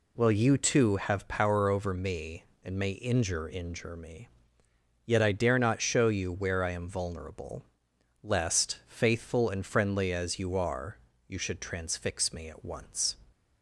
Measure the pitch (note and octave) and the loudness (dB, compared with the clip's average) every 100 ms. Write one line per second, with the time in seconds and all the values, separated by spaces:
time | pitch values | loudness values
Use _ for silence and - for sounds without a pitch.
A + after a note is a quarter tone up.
0 | _ - A2+ G#2 B2 C3+ - D3+ A2+ G2 | _ 2 2 4 4 4 4 4 4 2
1 | - G2+ - - G#2+ G#2 G2+ G2+ G2+ F2+ | 0 -2 -2 0 2 4 2 2 -2 -2
2 | F#2+ F2 D#2 E2 _ _ F#2 F#2+ G2 F#2+ | -4 -4 -8 -12 _ _ -8 -4 -4 -4
3 | B2 B2 G#2 E2 D#2+ F2+ F2 E2+ E2 E2+ | 0 2 2 -2 -4 -8 -8 -10 -12 -12
4 | E2 D#2+ - _ _ _ _ _ _ _ | -14 -16 -20 _ _ _ _ _ _ _
5 | - A2+ G#2+ G2+ A#2+ B2+ A#2 G#2+ - B2+ | 2 4 4 4 4 6 4 2 2 4
6 | A#2 G#2 F#2 F2+ F#2+ F#2+ F2+ F2+ F2 F#2+ | 4 2 -2 -2 0 0 0 -2 -6 -4
7 | F2 D#2+ D2+ - C#2+ C3+ - _ _ _ | -4 -6 -10 -12 -10 -12 -14 _ _ _
8 | _ _ G#2 F#2+ E2 - - - _ - | _ _ -2 0 2 0 0 -6 _ 2
9 | A#2 A2+ - B2+ A#2 G2 F#2 A#2 G2+ G2 | 2 2 0 0 2 -2 0 0 2 2
10 | F#2+ F2 F2 - F#2 F#2 F2 C2 C#2+ - | 0 -2 -4 -4 -2 0 -2 -4 -8 -12
11 | _ _ _ F#2+ - F#2+ - F#2 E2 - | _ _ _ -8 -6 -8 -8 -8 -6 -6
12 | - - - E2+ D#2+ D#2 E2+ D#2+ - - | -6 -4 -6 -6 -14 -14 -12 -12 -10 -4
13 | - - - _ _ _ | -4 -4 -20 _ _ _